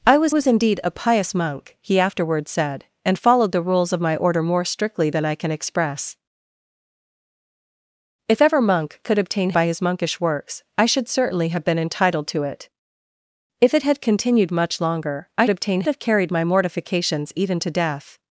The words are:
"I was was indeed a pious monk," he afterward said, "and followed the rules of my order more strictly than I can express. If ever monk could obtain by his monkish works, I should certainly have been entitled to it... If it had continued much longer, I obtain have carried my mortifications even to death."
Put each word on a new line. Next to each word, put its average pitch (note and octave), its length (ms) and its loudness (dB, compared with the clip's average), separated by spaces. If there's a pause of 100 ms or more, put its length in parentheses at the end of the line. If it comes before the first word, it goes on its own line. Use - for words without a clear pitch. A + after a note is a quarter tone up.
"I C4 120 8
was D4+ 180 2
was D4 180 2
indeed A3 360 2
a E3 80 -2
pious A3+ 420 -2
monk," D#3+ 480 -6
he F#3+ 200 0
afterward E3 480 -2
said, C#3+ 380 -4 (180)
"and F#3 120 2
followed A#3+ 360 4
the F3 100 0
rules F3+ 300 2
of E3+ 80 -2
my D#3+ 160 0
order E3+ 260 0
more F3 220 0
strictly F3+ 440 -2
than D3+ 160 -2
I D3+ 120 -2
can D#3 160 -4
express. D3+ 640 -6 (2000)
If A3 140 2
ever D#4 180 4
monk F#3 440 0
could G#3 140 0
obtain F#3+ 340 -2
by E3+ 160 2
his E3+ 140 -4
monkish F3 380 -2
works, D#3+ 440 -4 (120)
I A3+ 120 2
should A#3+ 200 -2
certainly F3+ 420 -2
have E3+ 140 -4
been E3 160 0
entitled E3 500 -2
to D3+ 140 -2
it... - 260 -8 (880)
If B3 140 4
it D4+ 100 2
had C#4 180 0
continued G#3+ 500 2
much E3+ 300 -2
longer, D#3+ 540 -4
I A#3 140 2
obtain F#3+ 380 -2
have D4 140 -2
carried G3 320 0
my E3 120 0
mortifications F3 880 -2
even F#3 260 -2
to E3+ 100 -4
death." D3+ 480 -4 (180)